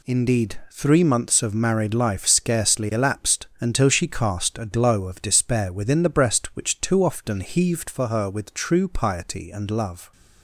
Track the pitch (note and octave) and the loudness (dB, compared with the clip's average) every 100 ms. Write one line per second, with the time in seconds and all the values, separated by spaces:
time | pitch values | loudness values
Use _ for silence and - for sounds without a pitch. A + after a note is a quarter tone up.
0 | - B2 A#2+ B2 A2 - - - C#3 D#3+ | -2 0 2 2 0 -6 -12 -4 4 6
1 | E3+ A#2+ A#2 - A2+ G#2+ A#2 A2 G#2+ A#2 | 6 2 2 0 0 0 0 0 0 0
2 | A#2+ F#2 - - - A#2 G#2 - G#2+ A2 | 0 0 0 0 2 0 2 0 -2 0
3 | C3+ - - - - - A#2+ A2+ C3+ - | 0 0 -2 -4 -6 -6 -2 4 4 4
4 | E3+ - A2 F2+ - - A2 A2+ A#2+ G#2+ | -2 0 -2 0 -6 -6 -6 0 2 2
5 | F#2 F2+ G#2+ - - A#2 F#2+ F#2 G#2 D3+ | -4 -8 0 0 0 -2 -2 -4 0 2
6 | E3+ D3 B2 - - - - - - F#3+ | 2 2 2 0 -4 -8 -6 -6 0 2
7 | F3 - - G2 F#2 E3+ F3+ E3+ - - | 2 -2 -6 -6 -2 0 0 -2 -6 -6
8 | A#2+ A2+ G2+ G2+ G#2 - - F3 F#3+ - | -2 -2 -2 -4 -8 -8 0 0 2 0
9 | A2 F2+ - F#2+ E2+ G2+ G2+ A2 G2+ F2 | -2 -2 -8 -10 -10 -8 -4 -2 -4 -8
10 | - _ _ _ | -18 _ _ _